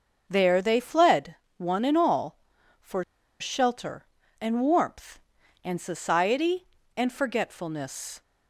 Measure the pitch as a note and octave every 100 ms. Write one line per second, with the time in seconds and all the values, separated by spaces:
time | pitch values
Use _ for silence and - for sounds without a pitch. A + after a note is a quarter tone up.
0 | _ _ _ F#3+ F#3 F3+ G3 A3+ - D#4
1 | E4+ D#3+ - - _ _ F3 F#3 B3+ D#4
2 | E4 C#3+ D3 _ _ _ _ _ _ F#3+
3 | F3 _ _ _ - - B3 B3 D#3+ -
4 | _ _ _ _ A3 A#3 C4 E4+ - -
5 | - - _ _ _ _ F3+ F3 - E3
6 | - E3+ F#3+ C4+ E4 F4+ _ _ _ -
7 | B3 - C4+ A3+ F#3 - E3+ D#3 C3+ -
8 | - - _ _